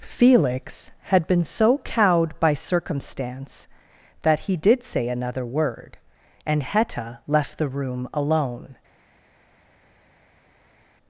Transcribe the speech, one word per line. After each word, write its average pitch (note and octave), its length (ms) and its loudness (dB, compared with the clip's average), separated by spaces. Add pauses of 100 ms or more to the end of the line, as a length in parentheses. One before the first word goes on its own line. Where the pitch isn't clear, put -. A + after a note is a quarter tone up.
Felix F3 880 2 (120)
had F3+ 240 2
been F3 160 2
so A3+ 360 2
cowed F3 600 2
by D#3 140 2
circumstance C3+ 1120 -6 (560)
that D#3 180 2
he F#3 160 -2
did A3+ 260 4
say A#2+ 240 -4
another B2 380 -4
word, C3+ 520 -4 (500)
and D3+ 160 0
Hetta A#2+ 640 -2
left D3 300 0
the D3+ 100 -2
room B2+ 460 -6
alone. C#3 640 -2 (2250)